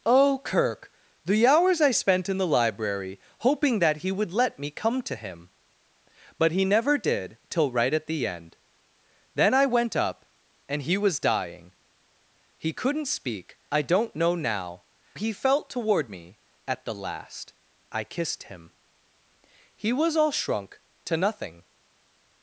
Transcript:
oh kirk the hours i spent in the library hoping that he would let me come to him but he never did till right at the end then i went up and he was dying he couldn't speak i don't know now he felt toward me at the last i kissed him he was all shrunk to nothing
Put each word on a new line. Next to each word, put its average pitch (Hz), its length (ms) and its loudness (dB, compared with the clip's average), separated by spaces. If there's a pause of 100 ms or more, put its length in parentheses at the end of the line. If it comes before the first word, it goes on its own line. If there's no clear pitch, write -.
oh 269 380 4
kirk 135 480 0 (340)
the 214 200 4
hours 330 360 6
i 285 100 4
spent 185 360 0
in 190 100 -2
the 190 100 0
library 104 720 0 (200)
hoping 269 400 2
that 156 180 2
he 185 140 -4
would 190 200 -2
let 233 260 0
me 143 140 -6
come 240 320 -2
to - 120 -6
him 90 360 -12 (880)
but 160 140 2
he 190 140 0
never 226 320 2
did 107 400 -2 (120)
till 151 220 0
right 120 220 2
at 151 140 -2
the 156 180 -2
end 85 320 -8 (760)
then 175 180 2
i 269 120 4
went 240 300 0
up 101 300 -2 (420)
and 147 140 -4
he 160 160 0
was 202 220 0
dying 90 560 -2 (840)
he 160 160 -4
couldn't 285 320 -2
speak - 540 -8 (120)
i 151 100 0
don't 180 340 0
know 170 200 0
now 98 500 -6 (280)
he 214 200 -4
felt 269 380 0
toward 202 400 0
me 90 300 -14 (280)
at 131 200 -6
the 113 80 -4
last 90 580 -10 (400)
i 110 120 -6
kissed - 400 -8
him 82 280 -18 (1000)
he 220 180 -2
was 302 240 2
all 302 160 4
shrunk - 480 -4 (240)
to 165 120 -2
nothing 107 500 -4 (760)